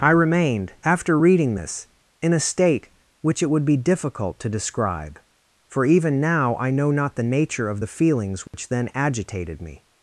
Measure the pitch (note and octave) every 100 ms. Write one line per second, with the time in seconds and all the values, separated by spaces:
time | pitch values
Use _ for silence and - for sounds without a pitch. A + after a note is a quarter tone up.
0 | C#3+ E3 D#3+ E3+ D#3+ A2 F#2 - D#3 F3
1 | - D#3 E3+ F#3 C#3 G2+ D#2 - - _
2 | _ _ E3 E3 - - F3+ C3 - _
3 | _ _ D3+ D#3+ D#3 D3+ C#3+ C#3+ B2+ F3+
4 | C#3+ - F#2+ - A2+ G#2 - - G#2 E2+
5 | D2+ D2 _ _ _ _ _ C3+ C3 F3
6 | D#3+ C#3 D#3 E3 B2+ A#2 C3 C3+ D3 D3
7 | C#3+ - A#2 C3+ D#3 - G#2+ G2+ G#2+ -
8 | E3 C3+ G2 G2 - - - B2 A#2+ C3
9 | C#3+ A#2 F#2+ G2 E2+ D#2 E2 C#2+ _ _